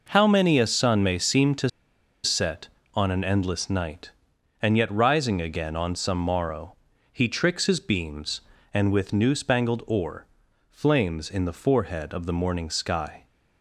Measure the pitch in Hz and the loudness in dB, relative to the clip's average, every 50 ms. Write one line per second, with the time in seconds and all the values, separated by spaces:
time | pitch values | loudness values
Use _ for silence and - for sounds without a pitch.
0 | _ - - 196 214 214 202 196 185 175 156 131 113 107 - - - 123 113 104 | _ 2 4 4 6 6 6 4 6 6 6 4 4 2 0 0 2 2 4 4
1 | 98 95 90 87 - - - 135 139 143 143 - - 127 _ _ _ _ _ _ | 4 2 2 0 -2 2 2 4 4 4 2 0 -2 -4 _ _ _ _ _ _
2 | _ _ _ _ - - - - 98 82 80 - - - _ _ _ _ _ 110 | _ _ _ _ -4 -4 -2 -2 -2 -4 -4 -8 -16 -20 _ _ _ _ _ 0
3 | 98 95 92 92 95 92 101 101 90 90 87 - - - 98 92 87 78 78 - | 0 2 0 0 0 2 2 2 2 0 -2 -4 -4 -2 -2 -2 -2 -4 -8 -14
4 | - - _ _ _ _ _ _ _ _ _ _ - 107 107 113 113 98 101 104 | -20 -20 _ _ _ _ _ _ _ _ _ _ 0 2 4 2 2 0 2 2
5 | 117 127 147 160 139 120 101 87 82 82 76 85 80 78 78 82 85 87 90 - | 2 4 2 2 0 0 -2 -2 -2 -4 -4 -6 -6 -4 -4 -2 -2 -2 -4 -4
6 | - - 92 90 87 87 90 90 85 80 80 78 80 - - _ _ _ _ _ | -2 -2 -2 0 0 0 -2 -2 -2 -4 -6 -10 -12 -16 -18 _ _ _ _ _
7 | _ _ _ - 123 113 - - - 175 175 - - - 185 160 - - 107 90 | _ _ _ -2 -2 -2 0 -2 -2 -2 -2 -2 -2 -2 -2 -2 -2 -2 -2 -2
8 | 82 78 73 73 76 - - - _ _ - _ _ _ - 104 101 101 98 101 | -2 -6 -10 -10 -10 -10 -10 -12 _ _ -20 _ _ _ -2 0 2 2 2 0
9 | 95 - - 101 110 127 143 - - - 127 123 120 117 120 117 - - 113 104 | 0 0 0 2 2 2 0 0 0 0 0 0 2 0 -2 -4 -4 -2 -2 -2
10 | 85 76 82 85 - _ _ _ _ _ _ _ _ _ _ - - 147 151 139 | -2 -4 -8 -14 -18 _ _ _ _ _ _ _ _ _ _ -2 0 2 2 2
11 | 104 87 82 80 78 - 98 98 92 87 - - - 139 135 120 98 - 90 80 | 0 0 -4 -6 -8 -6 -4 -2 -2 -2 -4 -2 0 2 2 2 0 -2 -6 -8
12 | 73 73 - 90 85 85 87 87 90 90 90 85 82 80 - - - - 87 82 | -8 -6 -8 -6 -4 -2 -2 0 0 -2 -2 -4 -4 -6 -6 -6 -4 -4 -4 -4
13 | 76 76 - - _ _ _ _ _ _ _ _ | -4 -8 -12 -20 _ _ _ _ _ _ _ _